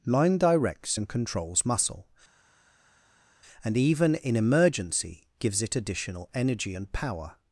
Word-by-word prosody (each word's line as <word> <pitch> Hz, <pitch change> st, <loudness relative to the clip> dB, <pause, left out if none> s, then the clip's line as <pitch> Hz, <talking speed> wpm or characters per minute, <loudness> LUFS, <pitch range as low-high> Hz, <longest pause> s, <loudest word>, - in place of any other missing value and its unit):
Line 155 Hz, +10 st, +3 dB
directs 170 Hz, -9 st, +2 dB
and 105 Hz, -1 st, -5 dB
controls 90 Hz, -7 st, -1 dB
muscle, 120 Hz, -8 st, 0 dB, 1.6 s
and 110 Hz, +1 st, -3 dB
even 155 Hz, +4 st, +3 dB
in 135 Hz, -8 st, -3 dB
emergency 110 Hz, -, +2 dB
gives 110 Hz, -2 st, 0 dB
it 115 Hz, -, -3 dB
additional 95 Hz, -5 st, -6 dB
energy 125 Hz, -7 st, -2 dB
and 95 Hz, +2 st, -10 dB
power. -, -, -7 dB
115 Hz, 120 wpm, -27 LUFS, 100-145 Hz, 1.6 s, Line